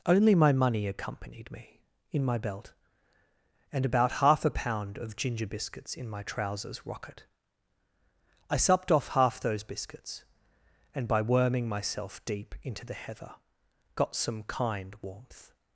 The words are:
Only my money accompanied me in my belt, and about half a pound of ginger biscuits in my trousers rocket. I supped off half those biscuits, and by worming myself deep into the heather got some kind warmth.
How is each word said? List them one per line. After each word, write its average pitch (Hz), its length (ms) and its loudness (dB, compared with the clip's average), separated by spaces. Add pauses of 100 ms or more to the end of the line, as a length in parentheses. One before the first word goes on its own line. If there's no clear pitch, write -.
Only 202 300 8
my 156 160 8
money 123 360 2
accompanied 117 640 -8
me - 320 -16 (280)
in 143 120 0
my 123 140 0
belt, 104 360 -6 (960)
and 135 140 0
about 123 280 2
half 147 300 6
a 156 80 2
pound 104 460 -4
of 110 180 -8
ginger 113 320 -4
biscuits - 480 -10
in 120 140 -10
my 104 140 -8
trousers 101 600 -6
rocket. - 400 -12 (1200)
I 151 80 0
supped - 340 2
off 151 180 4
half 131 300 4
those 107 240 -2
biscuits, - 600 -12 (680)
and 127 140 -4
by 110 140 4
worming 123 480 2
myself 104 560 -6
deep 104 380 -6
into 120 220 -8
the 113 80 -10
heather - 420 -12 (600)
got - 200 0
some 110 280 -4
kind 104 580 -4
warmth. 98 520 -14 (220)